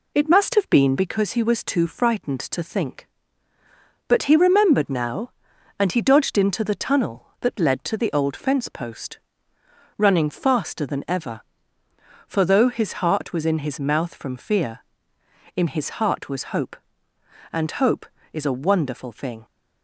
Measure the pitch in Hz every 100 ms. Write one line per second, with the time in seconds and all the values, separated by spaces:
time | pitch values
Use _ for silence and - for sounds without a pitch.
0 | _ 294 302 359 - - - 147 135 135
1 | 185 - 110 - 220 233 - 180 170 -
2 | 240 220 - 135 - - 170 208 143 -
3 | _ _ _ _ _ _ _ _ _ _
4 | _ 240 - 302 359 392 415 196 143 131
5 | 120 131 240 _ _ _ _ _ 196 240
6 | 196 277 - 214 196 - 214 202 - 277
7 | 160 117 _ _ - - 151 131 - 107
8 | 240 147 139 - - 277 - - 120 110
9 | - - _ _ _ _ _ _ _ -
10 | 208 180 151 - 269 247 160 - 135 143
11 | - 180 131 113 _ _ _ _ _ _
12 | _ - _ - 175 196 247 233 214 -
13 | 175 180 - 170 156 160 147 143 139 151
14 | 165 - 139 127 - 208 123 113 _ _
15 | _ _ _ _ - - 170 156 - -
16 | 214 - - 135 - 180 131 - _ _
17 | _ _ _ - - 165 160 - 254 135
18 | - _ _ 156 143 127 151 196 131 120
19 | 127 - 135 113 110 _ _ _